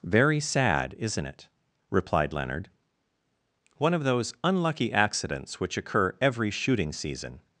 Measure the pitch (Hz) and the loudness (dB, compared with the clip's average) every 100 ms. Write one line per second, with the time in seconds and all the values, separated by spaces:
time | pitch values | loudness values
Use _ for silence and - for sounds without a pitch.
0 | 87 107 143 151 147 143 123 73 65 - | 4 4 6 2 0 0 2 2 -2 -6
1 | 107 92 71 - - _ _ _ _ 98 | -4 -4 -6 -10 -20 _ _ _ _ -2
2 | - 82 73 73 64 71 98 _ _ _ | 2 0 2 -2 -4 -6 -8 _ _ _
3 | _ _ _ _ _ _ _ _ 151 170 | _ _ _ _ _ _ _ _ 0 2
4 | 135 123 113 - 170 190 165 151 117 104 | 2 2 0 -2 0 2 0 0 0 4
5 | 104 - 82 71 - - 90 - - 110 | 2 0 -4 -6 -8 -6 -4 -4 -2 2
6 | 95 - 135 120 107 - - 117 78 - | 2 2 0 0 -4 -2 0 0 -2 -4
7 | 78 65 65 62 _ _ | -8 -8 -10 -14 _ _